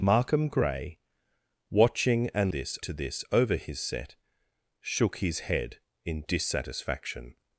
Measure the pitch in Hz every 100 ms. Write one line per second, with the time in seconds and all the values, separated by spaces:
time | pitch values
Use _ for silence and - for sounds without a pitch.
0 | 98 110 127 151 151 - 73 67 69 -
1 | _ _ _ _ _ _ _ 101 117 -
2 | 127 117 120 101 98 76 62 - - 73
3 | 69 - - 110 123 85 - 69 - 62
4 | 58 - _ _ _ _ _ _ - -
5 | 110 - 87 78 - 82 58 - _ _
6 | - 78 - 85 - 71 71 - - 67
7 | - - 58 - _